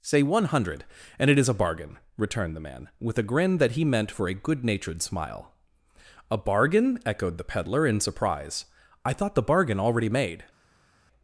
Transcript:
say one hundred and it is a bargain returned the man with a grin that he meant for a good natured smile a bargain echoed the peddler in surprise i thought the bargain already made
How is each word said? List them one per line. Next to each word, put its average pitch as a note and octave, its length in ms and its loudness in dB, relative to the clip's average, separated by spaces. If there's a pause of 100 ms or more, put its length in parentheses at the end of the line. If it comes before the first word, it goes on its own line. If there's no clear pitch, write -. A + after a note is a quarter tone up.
say C#3+ 200 4
one F#3 220 2
hundred F#2+ 400 -2 (340)
and C3+ 100 4
it C#3+ 80 6
is B2+ 100 4
a B2+ 60 2
bargain E2 460 -2 (180)
returned F#2+ 380 -2
the D#2+ 40 -10
man C2+ 300 -14 (100)
with A2+ 200 -2
a A#2 40 0
grin E3 360 2
that B2 140 4
he D#3 120 0
meant A2+ 260 2
for G2 160 -2
a F#2 60 -2
good B2 320 -4
natured F#2 360 -2
smile C2 520 -6 (760)
a A2 60 0
bargain D#3+ 720 2
echoed F#2+ 320 -2
the E2+ 60 -12
peddler G#2+ 420 -2
in G#2+ 140 2
surprise E2 640 -4 (400)
i C3 80 -2
thought G3+ 220 -4
the B2 80 4
bargain C#3+ 360 2
already A2+ 300 0
made G2+ 360 -2 (800)